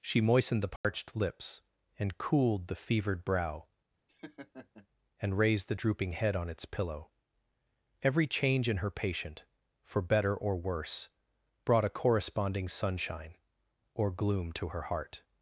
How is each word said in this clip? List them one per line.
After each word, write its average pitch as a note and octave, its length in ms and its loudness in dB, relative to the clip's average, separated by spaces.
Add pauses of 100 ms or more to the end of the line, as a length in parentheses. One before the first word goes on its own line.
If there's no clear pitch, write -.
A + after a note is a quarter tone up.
She - 180 0
moistened A2+ 440 4
the G2 40 -2
parched - 500 -4
lips, - 460 -2 (380)
and G2+ 180 -2
cooled A2+ 520 2
the E2+ 60 -4
fevered G2 500 0
brow, E2+ 400 0 (1500)
and G2 180 -2
raised G#2+ 300 2
the A2 80 -4
drooping G2+ 380 -2
head G2 260 -2
on E2+ 140 -4
its - 160 -6
pillow. D#2 420 -6 (920)
Every C#3+ 240 2
change C3 420 2
in G#2+ 80 2
her F#2 140 -2
patient - 540 -6 (360)
for - 200 -2
better G2+ 340 2
or G2+ 220 0
worse F2 520 -4 (560)
brought A2+ 200 4
a G2 40 0
corresponding G2 800 0
sunshine E2+ 680 -4 (580)
or G2+ 160 0
gloom F#2 420 0
to E2+ 160 -4
her D#2+ 140 -6
heart. - 400 -6 (180)